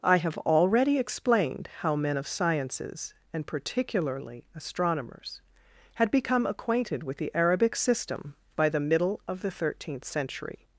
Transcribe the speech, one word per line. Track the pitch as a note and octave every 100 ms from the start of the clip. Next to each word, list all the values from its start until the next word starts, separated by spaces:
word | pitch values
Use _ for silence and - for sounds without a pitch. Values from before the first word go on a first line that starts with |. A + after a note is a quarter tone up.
I | - F3+
have | E3 D#3+
already | - D#3 F#3 A3+ C4+ C#4+
explained | B3 - - A#3 C#3+ - - -
how | E3
men | D3 D3 C#3+
of | C#3+
sciences, | - F3 D#3 C3 - - - - - _
and | D#3+
particularly | D3+ D3 - - B3+ G3+ D3+ C3+ B2 A#2+ _
astronomers, | D#3+ - - F3 D#3+ A#2+ - - - _ _ _ - -
had | - A3
become | C4+ - B3+
acquainted | A#3+ - - A#3+ A#3+ C3+
with | D3 C3+
the | D#3
Arabic | E3+ E3+ F#3 A3+
system | - - A#3 - B2 D3 - _ -
by | D#3
the | D3
middle | D3 D#3+ F3+ G3+ -
of | F#3
the | G3
thirteenth | - D#3 - - C#3 -
century. | D3+ C3+ - - - _